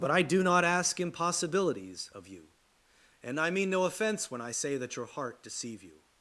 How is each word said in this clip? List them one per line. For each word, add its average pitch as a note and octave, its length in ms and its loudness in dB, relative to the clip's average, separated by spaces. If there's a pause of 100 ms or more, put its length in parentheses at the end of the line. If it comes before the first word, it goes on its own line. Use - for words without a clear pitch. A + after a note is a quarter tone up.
But C3+ 100 0
I F3+ 100 6
do F3+ 220 2
not F3 220 6
ask F3 340 2
impossibilities E3+ 1160 -2
of F#2+ 120 -16
you F2 220 -16 (720)
and C3 180 -4
I D#3+ 100 6
mean F#3+ 200 2
no F#3 140 4
offense G#3+ 480 0
when A#2+ 100 -6
I A#2 100 -8
say C#3+ 280 -2
that B2 180 -6
your A#2+ 120 -6
heart B2+ 360 -8
deceive A2 400 -10
you. D#2 180 -20 (200)